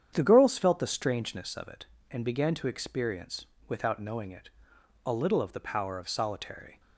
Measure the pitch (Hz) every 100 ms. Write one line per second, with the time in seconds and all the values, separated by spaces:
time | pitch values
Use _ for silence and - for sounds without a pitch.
0 | _ - 143 233 269 - 180 175 123 -
1 | 139 120 110 92 - - - - - -
2 | _ 123 117 123 151 165 135 - - 135
3 | 120 92 85 - - - - 113 113 110
4 | 104 113 98 90 - - - - _ _
5 | - 117 170 196 101 - - 107 95 92
6 | 87 - 110 98 - - - - _